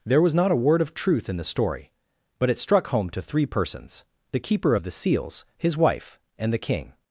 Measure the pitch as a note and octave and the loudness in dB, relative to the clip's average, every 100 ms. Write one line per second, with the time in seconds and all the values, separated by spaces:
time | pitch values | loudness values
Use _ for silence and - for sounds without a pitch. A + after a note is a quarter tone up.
0 | - C#3 F3 D#3+ F#3+ C#3 B2+ E3 D#3 - | 2 4 4 2 2 2 2 2 0 -2
1 | G3 C3+ - F2+ D#2+ - G2+ C2 C#2 _ | 0 0 0 -4 -4 -2 -2 -2 -10 _
2 | _ _ _ _ B2+ B2 - G3 - A#2+ | _ _ _ _ 0 0 2 2 2 -2
3 | F#2 - - D3+ C#3+ A2 F2 B1 A#1 - | -2 -6 -4 -2 0 -2 -2 -6 -12 -16
4 | _ _ _ C3 - G#3 D#3 G#2+ E2+ - | _ _ _ -6 -2 0 2 2 0 -2
5 | G3 A2+ C2 - - _ E3+ D3+ E3 B1+ | 0 0 -2 -10 -12 _ -2 2 2 2
6 | - - _ _ A2 A2+ - F#2+ C2 _ | -10 -20 _ _ -2 -2 -2 -4 -4 _
7 | _ | _